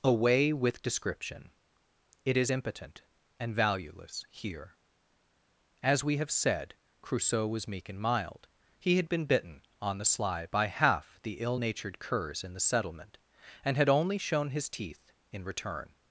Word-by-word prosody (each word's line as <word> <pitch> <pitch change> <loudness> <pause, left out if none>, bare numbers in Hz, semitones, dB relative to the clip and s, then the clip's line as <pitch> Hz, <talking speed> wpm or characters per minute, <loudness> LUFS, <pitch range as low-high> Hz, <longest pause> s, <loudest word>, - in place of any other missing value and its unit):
Away 125 +3 +6
with 125 -5 0
description - - -4 0.7
it 130 - +2
is 130 +1 +4
impotent 130 -1 -4 0.4
and 115 -1 -5
valueless 100 -8 -1
here! - - -10 1.1
As 140 +1 +4
we 150 0 +2
have 150 0 -2
said, - - +2 0.3
Crusoe 110 -2 +2
was 110 -1 -4
meek 100 0 -8
and 100 0 -10
mild. 115 -5 -1 0.3
He 180 0 +3
had 180 -3 +1
been 165 -3 0
bitten, 85 - +1 0.2
on 100 -1 -2
the 105 - -5
sly, 95 -6 +3
by - - +1
half - - +2
the 110 +1 -7
ill 120 +1 -1
natured 115 -3 -4
curs - - -3
in 95 -1 -11
the 95 - -12
settlement, - - +1 0.5
and 140 -1 +2
had 145 0 +5
only 170 +9 +4
shown 150 -6 0
his 145 0 -2
teeth 95 -10 -10 0.2
in 100 -3 -9
return. 95 +1 -7
120 Hz, 155 wpm, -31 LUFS, 105-145 Hz, 1.1 s, Away